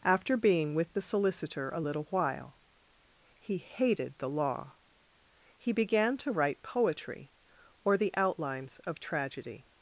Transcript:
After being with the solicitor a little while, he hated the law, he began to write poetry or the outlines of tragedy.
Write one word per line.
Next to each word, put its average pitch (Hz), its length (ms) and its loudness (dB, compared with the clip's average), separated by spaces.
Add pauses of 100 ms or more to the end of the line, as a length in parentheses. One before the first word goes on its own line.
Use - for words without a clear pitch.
After 190 340 2
being 165 380 4
with 165 180 0
the 202 80 -2
solicitor 185 680 -2
a 165 120 -4
little 151 300 -4
while, 139 480 -2 (840)
he 190 180 -4
hated 175 600 0
the 135 120 -4
law, 143 440 -2 (840)
he 240 140 -2
began 220 460 2
to 277 140 -4
write 147 300 0
poetry - 720 -2 (520)
or 202 140 4
the 208 180 0
outlines 139 640 -2
of 165 200 -6
tragedy. 131 680 -6 (140)